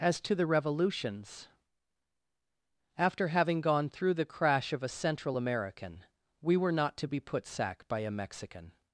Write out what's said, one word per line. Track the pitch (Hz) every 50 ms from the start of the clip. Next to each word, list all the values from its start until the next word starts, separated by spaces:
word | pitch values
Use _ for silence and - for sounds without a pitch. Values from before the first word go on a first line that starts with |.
As | 160 175 165 -
to | - - 208
the | 175 175
revolutions, | 160 160 156 143 156 147 151 175 196 180 - - 117 101 101 101 - - - - - _ _ _ _ _ _ _ _ _ _ _ _ _ _ _ _ _ _ _ _ _ _ _ _ _ _ _ _ _
after | - 170 185 - - 196
having | 160 160 180 165 170 170 165
gone | 151 165 151 147 151
through | 143 - - 185 185 180
the | 165 156
crash | - - - 170 151 139 135 - - 156
of | 131
a | 131 127
Central | - - - 160 156 - - 147 131
American, | 127 123 123 123 117 101 98 - - - 90 82 87 - _ _ _ _ _ _ _
we | 151 160 175
were | 180 185 180
not | 165 156 147 143 _
to | - -
be | 143 139 139
put | _ - - 127 -
sack | - - - 113 95 92 _ -
by | _ 120 110
a | 107 107
Mexican. | 104 104 98 - - - - - - 90 82 85 _ _ _ _